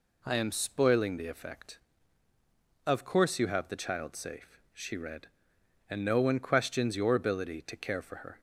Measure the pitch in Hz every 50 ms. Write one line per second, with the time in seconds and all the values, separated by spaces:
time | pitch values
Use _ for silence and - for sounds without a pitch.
0 | _ _ _ _ _ 131 123 117 113 110 - - - - _ - 139 127 123 117
1 | 107 101 92 85 82 80 80 - - 87 85 - - - - _ _ _ _ _
2 | _ _ _ _ _ _ _ _ _ _ _ _ _ _ _ _ _ 151 139 127
3 | - - - 185 185 - - - 120 92 98 95 87 - - - - - 92 85
4 | 78 73 - - - 85 80 - - _ - _ _ _ _ - - - 110 90
5 | 82 80 78 78 - - _ _ _ _ _ _ _ _ _ _ _ _ 104 104
6 | 101 101 110 123 127 131 131 127 127 - - 131 123 - - 131 120 117 98 98
7 | 101 113 127 117 90 107 98 92 92 85 82 80 - - - - - - 101 90
8 | - - - - - - - -